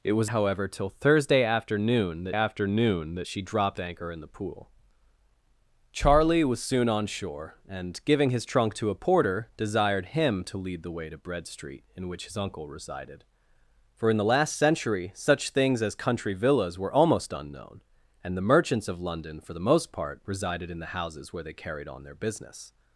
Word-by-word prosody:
It - - +1
was 110 0 +1
however, 100 -3 0
till 95 0 -6
Thursday 140 +2 +5
afternoon 110 -5 0
that 95 +3 -5
afternoon 105 -5 0
that 90 0 -7
she 100 - -6
dropped 100 +1 -1
anchor 85 -1 -7
in 85 -2 -11
the 75 - -15
Pool. - - -12 1.2
Charlie 155 +3 +5
was 120 -3 -1
soon 125 -2 +2
on 105 -1 +1
shore, 100 - -8
and 90 -2 -9
giving 145 -3 +4
his 120 -3 -2
trunk 115 -4 +1
to 110 - -2
a 100 - -1
porter, 115 - +2
desired 105 - 0
him 140 - +2
to 100 - -9
lead 90 -3 -8
the 85 - -9
way 80 -1 -9
to 80 - -13
Bread 85 0 -9
Street, - - -13
in 90 0 -9
which 90 0 -9
his - - -13
uncle 100 -2 -6
resided; - - -13 0.7
for 115 - 0
in 110 - +4
the 105 - +1
last 150 +7 +3
century, 120 - +1
such 145 +6 +2
things 135 -3 +2
as 105 - -1
country 115 -5 -2
villas 95 -5 +2
were 95 - -5
almost - - +4
unknown, 70 -1 -12 0.4
and 90 +1 -6
the 95 +3 -3
merchants 135 - +4
of 90 -2 -6
London 80 -3 -8
for 85 - -14
the 85 - -11
most 155 - +3
part - - -7
resided 90 -3 -5
in 85 - -10
the 80 - -9
houses 85 -2 -8
where - - -7
they - - -12
carried - - -10
on 70 - -14
their 70 0 -17
business. 110 +7 -8
100 Hz, 190 wpm, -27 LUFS, 90-120 Hz, 1.2 s, Thursday